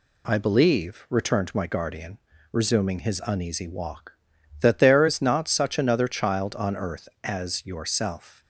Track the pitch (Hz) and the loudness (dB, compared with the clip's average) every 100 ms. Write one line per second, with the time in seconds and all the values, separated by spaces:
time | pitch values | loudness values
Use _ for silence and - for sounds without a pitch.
0 | _ _ - 107 104 104 175 123 82 - | _ _ -2 0 4 6 6 4 -2 -12
1 | - 120 - 113 87 107 85 90 82 80 | -2 -2 2 0 0 -2 -2 -2 -4 -6
2 | 82 104 _ _ _ 117 110 113 95 90 | -12 -16 _ _ _ -2 2 2 0 -2
3 | 110 98 - 101 85 85 87 92 82 73 | -4 -4 -4 -4 -4 -8 -8 -8 -8 -10
4 | - _ _ _ _ - 120 - 135 139 | -18 _ _ _ _ 0 2 6 6 8
5 | 160 - 127 143 156 - 139 - 131 117 | 4 2 0 0 -2 -2 -2 0 0 2
6 | 123 - 107 95 98 - 101 98 92 76 | 0 0 -2 0 -4 -4 -4 -2 -6 -8
7 | - _ - 98 90 - 95 85 80 - | -14 _ -8 -6 -6 -8 -8 -8 -6 -4
8 | 104 82 - _ | -4 -6 -16 _